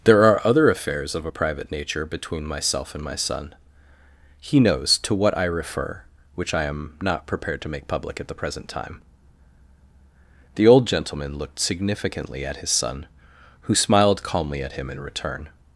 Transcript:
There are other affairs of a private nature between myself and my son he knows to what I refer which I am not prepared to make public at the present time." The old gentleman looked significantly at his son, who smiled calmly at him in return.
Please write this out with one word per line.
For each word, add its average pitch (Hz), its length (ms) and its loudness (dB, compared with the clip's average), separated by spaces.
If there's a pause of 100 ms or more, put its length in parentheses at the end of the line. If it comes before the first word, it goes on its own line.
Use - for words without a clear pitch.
There 107 200 8
are 110 200 6
other 139 260 6
affairs 73 440 -4
of 82 140 -6
a 82 40 -6
private 78 440 -4
nature 76 320 -6
between 78 420 -8
myself 73 480 -6
and 73 80 -8
my - 140 -8
son 73 360 -6 (880)
he 143 200 4
knows 95 380 4
to - 140 -2
what 101 240 2
I 92 60 0
refer - 600 -4 (340)
which - 180 -4
I 78 100 0
am 73 360 -6
not 95 260 -2
prepared 82 360 -6
to 78 60 -10
make 71 200 -10
public - 320 -6
at - 80 -12
the - 120 -12
present - 300 -8
time." - 320 -10 (1500)
The 104 140 4
old 127 180 10
gentleman 71 540 -4
looked 76 200 -10
significantly 92 880 -4
at 71 120 -6
his - 120 -8
son, 65 380 -2 (540)
who - 120 -2
smiled 101 480 4
calmly 71 400 -4
at 67 120 -8
him 67 180 -8
in 67 80 -12
return. 69 500 -8 (260)